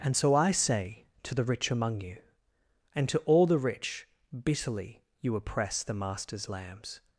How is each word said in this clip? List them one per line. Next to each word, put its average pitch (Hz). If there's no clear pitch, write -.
"And 135
so 139
I 160
say 107
to -
the 123
rich 120
among 113
you, 92
and 147
to 160
all 165
the 165
rich, -
bitterly 120
you 120
oppress -
the -
Master's 98
lambs. 95